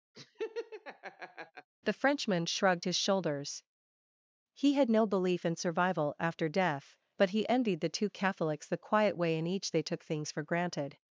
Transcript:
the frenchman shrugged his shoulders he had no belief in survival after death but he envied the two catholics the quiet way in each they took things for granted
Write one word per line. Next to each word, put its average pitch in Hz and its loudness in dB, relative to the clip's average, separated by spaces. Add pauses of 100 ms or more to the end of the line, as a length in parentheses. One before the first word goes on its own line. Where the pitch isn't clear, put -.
(1800)
the 214 0
frenchman 208 0
shrugged 185 2
his 180 -2
shoulders 160 -2 (880)
he 277 2
had 262 4
no 220 6
belief 185 0
in 165 0
survival 175 0
after 165 -2
death 156 0 (200)
but 196 4
he 214 0
envied 226 2
the 165 0
two 208 -2
catholics 165 -2
the 170 -2
quiet 214 2
way 165 0
in 165 -2
each 190 -4
they 156 2
took - -6
things 151 -4
for 160 -6
granted 165 -4 (200)